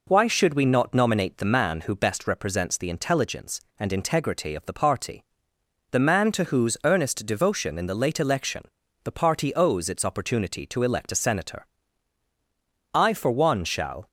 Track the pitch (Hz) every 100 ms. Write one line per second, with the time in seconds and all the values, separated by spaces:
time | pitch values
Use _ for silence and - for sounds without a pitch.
0 | - 190 226 - 185 143 135 127 120 123
1 | 120 107 92 - 101 127 98 80 - 98
2 | 104 - - 95 101 98 90 - 90 85
3 | - 170 113 - - - _ _ 104 95
4 | - 165 131 90 78 76 - - 151 135
5 | - - _ _ _ _ _ _ _ 127
6 | 143 185 214 202 175 135 117 - 147 185
7 | 135 - 107 104 190 208 - 80 90 101
8 | 139 160 139 135 - - - _ _ _
9 | - - 165 160 143 - 175 98 87 87
10 | 95 - - 117 92 - 71 127 123 101
11 | - - 127 101 - - - _ _ _
12 | _ _ _ _ _ _ _ _ _ 151
13 | 208 214 135 120 160 113 85 - 73 65
14 | -